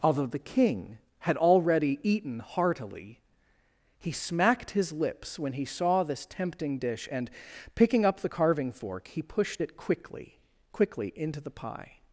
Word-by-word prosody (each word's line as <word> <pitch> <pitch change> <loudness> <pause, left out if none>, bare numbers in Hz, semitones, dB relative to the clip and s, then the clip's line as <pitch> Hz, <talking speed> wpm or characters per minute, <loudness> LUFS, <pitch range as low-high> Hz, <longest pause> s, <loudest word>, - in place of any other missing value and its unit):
Although 145 -3 +4
the 135 +4 -5
King 210 - +1 0.2
had 165 -1 +1
already 165 -5 +5
eaten 205 - 0
heartily, 115 - -3 0.8
he 170 - -5
smacked 185 - +2
his 195 -5 0
lips 155 +1 -4
when 140 -5 -4
he 140 +1 -4
saw 175 +8 +2
this 145 -7 -5
tempting 160 -7 -4
dish, 120 -3 -4
and 125 -3 -4 0.5
picking 230 0 +6
up 195 0 +3
the 185 - -2
carving 160 -6 +2
fork 95 -5 -10
he 160 - -5
pushed 205 +5 -2
it - - -4
quickly - - -5 0.4
quickly 205 -2 0
into 155 -1 -5
the 145 0 -10
pie. - - -12
160 Hz, 155 wpm, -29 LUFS, 135-185 Hz, 0.8 s, picking